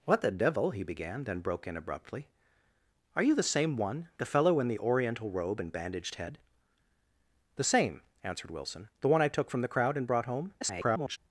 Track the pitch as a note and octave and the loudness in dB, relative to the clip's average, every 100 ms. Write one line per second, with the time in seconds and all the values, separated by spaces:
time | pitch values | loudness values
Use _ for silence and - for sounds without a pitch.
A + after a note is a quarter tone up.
0 | - A3 A#2 F#2+ B2 C#3+ D#3+ G#2+ F2+ E2 | 4 2 2 2 2 4 0 -2 -6 -6
1 | E2 A#2+ B2+ F2+ F2+ F2 - E2 D#2+ D2 | -6 -6 -4 -2 -2 -4 -4 -8 -6 -8
2 | - A#2+ D3 _ _ _ _ _ _ _ | -8 -10 -10 _ _ _ _ _ _ _
3 | _ D#3 B3 D4 - D3 D#3+ B2+ G2+ C#3 | _ 2 4 4 2 2 2 2 0 -2
4 | E3+ - B2 D3 E3 D#3+ B2 A2 A2+ B2+ | -8 -8 0 4 6 6 2 0 2 2
5 | A#2+ A#2+ A2 F#2 F2 G#2 E2+ E2+ F2 F#2 | 2 -2 -2 -2 0 -2 -4 -4 -4 -4
6 | E2+ - F2 D3 _ _ _ _ _ _ | -6 -8 -8 -10 _ _ _ _ _ _
7 | _ _ _ _ _ - C3 B3+ B2+ D2 | _ _ _ _ _ -4 2 4 2 -4
8 | _ _ F#2+ F2+ - D#2+ C#2 - G#2+ _ | _ _ -8 -8 -8 -8 -8 -10 -16 _
9 | C3+ D#3+ D3+ - C3+ B2+ A#2+ C3+ B2 C#3+ | 2 4 4 0 -2 -2 0 2 2 0
10 | B2 A#2+ A#2 B2 F#3 - - F#2 A#2 A2+ | 0 0 0 -4 -6 -8 -6 0 0 2
11 | C#3+ - _ | -2 -8 _